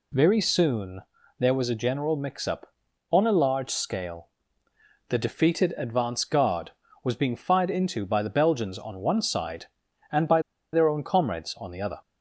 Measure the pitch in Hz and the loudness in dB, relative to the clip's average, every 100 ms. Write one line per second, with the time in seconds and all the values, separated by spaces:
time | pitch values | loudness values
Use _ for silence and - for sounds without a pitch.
0 | _ 131 160 220 - - 165 113 95 92 | _ 2 4 4 2 2 2 0 -6 -12
1 | - _ _ _ 127 131 123 113 120 139 | -16 _ _ _ 0 2 0 0 -2 -2
2 | 151 151 139 - - 82 - _ _ _ | -2 -2 -4 -6 -6 -6 -10 _ _ _
3 | _ 180 220 196 135 135 131 - - 101 | _ 2 4 4 2 0 -4 -6 -4 -6
4 | 90 85 - _ _ _ _ _ _ _ | -6 -10 -16 _ _ _ _ _ _ _
5 | _ 120 120 - 165 175 170 - 123 117 | _ -2 -2 2 0 2 -2 -2 -4 -2
6 | 120 120 - 147 123 87 80 _ _ _ | -2 -4 -2 2 2 0 -6 _ _ _
7 | 127 120 127 117 - 185 185 185 185 113 | -4 -2 -2 -2 0 2 2 0 -2 -2
8 | 98 104 104 120 160 139 104 92 - 95 | 0 0 0 2 2 2 -4 -6 -10 -4
9 | 110 220 - 95 82 82 - _ _ _ | 0 0 0 -4 -4 -8 -14 _ _ _
10 | _ 151 160 165 - _ _ 160 156 151 | _ -2 2 2 0 _ _ 2 2 2
11 | 147 185 139 82 80 - 101 90 101 - | 0 2 2 -4 -8 -12 -10 -6 -6 -6
12 | _ _ | _ _